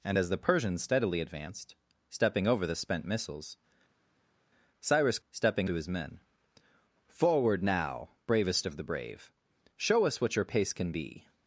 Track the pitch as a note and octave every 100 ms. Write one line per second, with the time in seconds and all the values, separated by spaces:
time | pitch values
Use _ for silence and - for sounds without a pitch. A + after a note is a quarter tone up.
0 | G2 G2 F2 F#2 - F3+ A2+ F2 - C3
1 | G#2+ F2 D#2+ D#2 D2+ - - - _ _
2 | _ - A2 G2+ G2 A#2 E2+ E2 - F2
3 | E2+ A2 - D2 - - _ _ _ _
4 | _ _ _ _ _ _ _ _ - D3+
5 | C#3 A2 _ - A2+ G#2 F#2+ E2+ D#2+ F2+
6 | C#2+ D#2+ _ _ _ _ _ _ _ _
7 | _ - E3+ D#3 A#2+ G2 G2 F#2 D2 B1+
8 | - _ - A2 F#2 F2 F#2 D2 D2+ D#2
9 | A#1 G1+ - _ _ _ _ _ - A3+
10 | F3+ - A#2+ - G2 A2+ G2 - F2 D#2+
11 | C2 - _ _